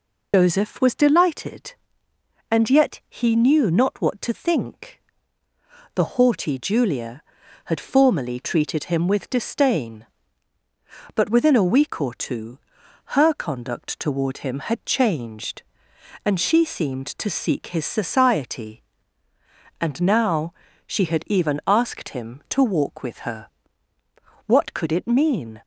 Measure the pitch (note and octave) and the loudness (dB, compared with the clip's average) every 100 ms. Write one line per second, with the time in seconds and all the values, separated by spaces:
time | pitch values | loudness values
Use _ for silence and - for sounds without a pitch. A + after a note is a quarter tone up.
0 | _ _ _ F#3+ F3+ F#3+ G#3 - B3+ - | _ _ _ 2 4 2 -4 0 0 4
1 | D4 D#4+ F4+ - - - - - _ _ | 4 6 4 0 -12 -12 -18 -20 _ _
2 | _ _ _ _ _ A3+ A3+ C#4 - - | _ _ _ _ _ 0 4 4 2 -4
3 | _ - A#3 A3+ A#3+ D#4 A3 E3+ C4 - | _ -2 0 4 4 4 4 2 2 0
4 | D#3 - - - - D#4+ A#2+ - - - | -2 -2 -8 -4 0 0 -2 -10 -20 -20
5 | _ _ _ _ _ _ _ - - - | _ _ _ _ _ _ _ -20 -8 -2
6 | D#3+ - B3 G#3 - C3+ - A3+ A#3 C3 | -2 2 2 2 -4 -6 -2 0 0 -2
7 | A#2 B2+ _ _ - - - E3 - C4+ | -6 -12 _ _ -20 -20 -6 -6 0 4
8 | C4+ F3 B2 B2 - E3+ D3 D#3 - E3+ | 4 2 -2 -6 -2 -2 0 -4 -2 -2
9 | F3 G3+ - B3+ - - C#4 F#3 A#2 A2 | 0 -2 -2 -4 -4 0 2 2 -4 -12
10 | A2+ _ _ _ _ _ _ _ _ - | -20 _ _ _ _ _ _ _ _ -20
11 | - - G3+ A#3 D4+ C4 F3+ B3 D4 - | -6 -2 2 4 4 4 4 2 2 -2
12 | C3 - - A#2+ A2 B2+ _ _ _ _ | -6 -6 -8 -6 -8 -14 _ _ _ _
13 | - C4+ D#4+ D4+ - B2 A#2 B2 - - | -4 2 2 2 -6 -6 -6 -8 -8 -6
14 | D#3 C#3 C3+ - C3+ C3 - A#3 - - | -4 -2 -4 -4 -6 -6 -4 -6 -4 0
15 | A#3+ D#3 A#2 G#2+ - - _ _ _ _ | 0 0 -6 -10 -12 -14 _ _ _ _
16 | - - G#3 F#3+ - E4 D#4+ - D3 C3 | -20 -6 -2 -2 2 2 2 -2 -4 -4
17 | C3+ - G#3+ - - C#3 - E3+ - - | -8 -8 -6 -4 -2 -4 -2 -6 -4 -6
18 | F3+ C4+ B3+ F#3+ B2+ - G#2+ A2 _ _ | -2 2 4 2 -4 -10 -12 -14 _ _
19 | _ _ _ _ _ _ _ _ E3 D#3 | _ _ _ _ _ _ _ _ -6 0
20 | F3 A3 A3 D#3+ E3 _ _ _ _ - | 0 2 2 0 -4 _ _ _ _ -2
21 | F3+ D#3+ - G3+ D#3 D3 - G#3+ A#3+ - | 0 -2 0 0 0 -2 2 2 0 -8
22 | - B2+ A2+ C3+ _ - B3 F3+ C#3+ - | -10 -10 -10 -14 _ 0 2 2 -2 -4
23 | B2 - - A2 - _ _ _ _ _ | -10 -6 -8 -8 -14 _ _ _ _ _
24 | _ _ _ _ - B3+ - - E3 F3 | _ _ _ _ 2 2 2 -6 -2 -2
25 | - A#3+ D#4 G#3 A2+ A2 | 0 2 2 -2 -6 -12